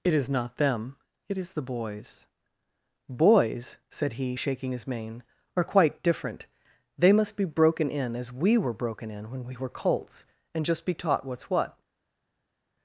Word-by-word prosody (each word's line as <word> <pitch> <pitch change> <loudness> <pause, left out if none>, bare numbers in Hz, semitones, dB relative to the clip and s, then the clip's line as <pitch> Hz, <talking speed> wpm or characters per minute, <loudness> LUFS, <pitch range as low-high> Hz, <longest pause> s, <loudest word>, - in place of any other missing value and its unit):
It 180 - +3
is 140 -3 +2
not 125 -3 -2
them, 135 -2 0 0.3
it 200 - -3
is 185 0 -6
the 150 - -3
boys; 115 -5 -7 0.8
boys," 130 - +4
said 145 -5 -3
he, 125 0 -3
shaking 130 0 -2
his 125 -2 -6
mane, 115 -2 -6 0.3
"are 175 - +3
quite 175 -4 +4
different; 170 -2 -1 0.5
they 180 +3 +8
must 215 0 +3
be 200 - +1
broken 160 -2 +3
in 130 -5 -3
as 125 0 -7
we 190 - +4
were 125 - 0
broken 115 0 -5
in 105 +1 -10
when 130 0 -7
we 125 +1 -9
were 130 +1 -5
colts, - - -2 0.3
and 160 -2 -1
just 165 0 0
be 180 - +1
taught 150 -5 -1
what's 125 -2 -8
what. - - 0
135 Hz, 175 wpm, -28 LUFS, 120-165 Hz, 0.8 s, they